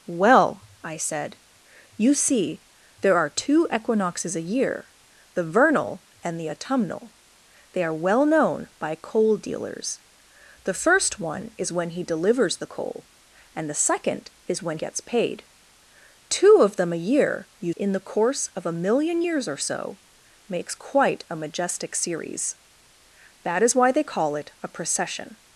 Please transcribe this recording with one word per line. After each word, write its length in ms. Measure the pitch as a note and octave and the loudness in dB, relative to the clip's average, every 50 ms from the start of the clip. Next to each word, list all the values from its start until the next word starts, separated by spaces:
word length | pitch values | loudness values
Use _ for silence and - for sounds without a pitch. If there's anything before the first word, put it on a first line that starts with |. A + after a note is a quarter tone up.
| _ | _
"Well," 600 | - E3+ E3+ F#3+ A3 C4 G#3 E3+ - - - - - - _ - | -8 -2 2 6 8 8 8 6 4 0 -8 -18 -20 -20 _ -14
I 140 | E3+ D#3+ | -12 -10
said, 400 | E3 - - D#3+ D3 D3 - - - _ _ _ _ _ _ - - - _ - | -8 -6 -6 -4 -6 -6 -8 -12 -18 _ _ _ _ _ _ -20 -20 -20 _ -4
"you 200 | - G#3+ C4 C#4+ | 2 2 4 4
see, 480 | - - - C#4+ A3+ E3+ - D#3 - _ _ _ _ _ _ _ - | 2 2 0 0 0 0 -2 -6 -10 _ _ _ _ _ _ _ -2
there 160 | - G3 F3+ | 2 2 4
are 120 | F3 D#3+ C#3+ | 4 2 0
two 380 | - - - - C#4+ D#4+ E4 - | -4 -6 -2 2 2 2 2 2
equinoxes 640 | - A3+ A3 - A#3 G#3 F#3+ F3 - - - F3+ F3+ | -2 -4 -2 0 0 0 0 -2 -4 -6 -8 -6 -6
a 60 | E3 | -6
year, 480 | E3 E3+ G#3+ C4+ A#3+ - - - - - _ _ _ _ _ - - _ _ | -6 -4 -2 0 0 -2 -2 -6 -10 -16 _ _ _ _ _ -20 -20 _ _
the 80 | F#3 F3 | -4 -4
vernal 600 | D#3+ D#3 A3 C#4 D#4+ D4 F3 B2+ G2+ - F#3 _ _ _ - - | 0 4 4 4 6 4 2 0 -2 -8 -12 _ _ _ -8 -8
and 160 | F3 E3 E3 | -8 -6 -6
the 100 | E3 D#3 | -6 -8
autumnal. 640 | D3+ - - - C4 C4+ G#3 E3 - - B3 A3 _ _ _ _ _ _ _ _ _ - - _ - | -8 -10 -6 -2 0 0 0 -2 -4 -10 -12 -16 _ _ _ _ _ _ _ _ _ -20 -20 _ -4
They 100 | F#3 E3+ | -2 -2
are 100 | D#3+ D#3+ | -2 -2
well 320 | D#3 E3 F#3 G#3 B3+ D4 | 0 0 2 4 4 4
known 440 | D4+ D#4 D#4 C4 F3+ C#3+ - - - _ _ | 4 4 4 4 2 0 -4 -8 -14 _ _
by 180 | E3 D#3 D#3+ | -8 -8 -6
coal 400 | - - - - A3 A3 A3 G#3+ | -8 -12 -2 2 2 4 4 2
dealers. 640 | - - - - - - G2 - - - - - - _ _ _ _ _ _ _ - - - - - _ | 0 -2 -8 -8 -6 -8 -10 -10 -10 -10 -10 -10 -10 _ _ _ _ _ _ _ -20 -20 -20 -20 -6 _
The 100 | F#3+ F#3 | -6 -4
first 460 | - - D#4+ F4+ G4 F#4+ - - G#3 | 0 2 2 4 4 2 -2 -4 -4
one 340 | F#3+ D#3+ D3 - - A3+ - | -8 -8 -8 -8 -10 -12 -8
is 140 | - F#3+ - | -8 -8 -4
when 200 | E3 F3 E3+ E3+ | -4 -4 -4 -4
he 120 | E3 F3+ E3+ | -6 -8 -6
delivers 540 | - E3+ D#3+ E3+ G3+ A#3+ C4 A3 E3 - | -4 -4 0 2 2 2 2 2 0 0
the 100 | - D3+ | -6 -10
coal 400 | - - - - - - - - _ _ _ _ _ _ - - - _ | -12 -8 -8 -8 -8 -8 -12 -16 _ _ _ _ _ _ -20 -20 -14 _
and 160 | E3+ D#3+ D3 | -8 -8 -6
the 60 | D3 | -4
second 560 | - - - F4 G#4 - - - - - - _ _ _ | -2 0 0 0 0 0 -4 -4 -4 -10 -18 _ _ _
is 160 | - F3+ - - | -6 -6 -4 -4
when 160 | E3+ D#3 | -6 -6
gets 240 | D#3+ D#3+ - - - | -6 -8 -8 -8 -10
paid. 440 | - - - A#3+ F#3 - - - - _ _ _ _ _ _ _ _ _ _ - - - _ _ _ _ | -8 -2 0 0 0 0 -2 -8 -14 _ _ _ _ _ _ _ _ _ _ -20 -20 -20 _ _ _ _
Two 300 | - - F4 G4+ A4 F#4 | 0 6 8 10 10 10
of 160 | A#3 G3 - | 8 6 4
them 160 | - F3+ E3+ | 0 -2 -2
a 140 | E3+ E3+ E3+ | -2 -4 0
year, 420 | G3 C4+ C#4+ G3+ - - - - _ _ _ | 2 4 4 4 2 0 -6 -8 _ _ _
you 140 | A3 E3+ E3 | -4 -4 -4
in 180 | - G3+ G3 F#3+ | -2 -2 -2 -2
the 120 | F#3+ - | -2 -6
course 420 | - - G#3+ G#3+ A#3+ C#4 - - - _ | -4 0 2 2 2 0 -2 -6 -8 _
of 120 | F#3+ F3 | -6 -6
a 60 | F3 | -4
million 500 | E3 E3+ F3 G3 A3+ C#4 D#4 E4+ F4 E4+ | -4 -2 0 0 2 2 2 0 0 0
years 280 | E4+ F4 E4 C#4+ A3+ | 0 0 -2 -2 -4
or 100 | - C#3 | -4 -6
so, 420 | - - - - - - - - - _ _ _ _ _ _ _ _ _ - | -6 -6 -6 -6 -6 -6 -10 -10 -14 _ _ _ _ _ _ _ _ _ -8
makes 260 | F#3 - - - - | -8 -8 -6 -8 -12
quite 480 | - - - - C#4 C4 F#3+ - - - _ | -14 -14 -2 2 2 2 2 0 -4 -8 _
a 80 | F3 | -10
majestic 580 | D#3+ D#3 D3+ - - F3 F3 - - - D#3+ - | -10 -10 -8 -6 -6 -6 -4 -6 -8 -8 -8 -6
series. 600 | - - F3 E3+ - - - - - - - - _ _ _ _ _ _ _ _ _ _ _ _ - - - _ _ | -6 -4 -4 -6 -6 -8 -10 -8 -6 -8 -8 -8 _ _ _ _ _ _ _ _ _ _ _ _ -20 -20 -20 _ _
That 200 | _ F#3 E3+ F3+ | _ -4 2 2
is 120 | A3 B3 - | 2 4 6
why 160 | B3+ B3 B3+ | 4 4 4
they 120 | C4+ D4+ | 4 2
call 320 | - - - G3+ D#3+ D3 D3 | 0 0 -2 0 0 0 0
it 160 | D3 C#3+ - - _ | -4 -8 -10 -14 _
a 60 | - - | -14 -12
procession." 680 | - - E3+ - - - F3+ E3+ - - - - G#3+ _ _ _ _ | -10 -8 -4 -4 -2 -2 -2 -4 -6 -10 -12 -14 -18 _ _ _ _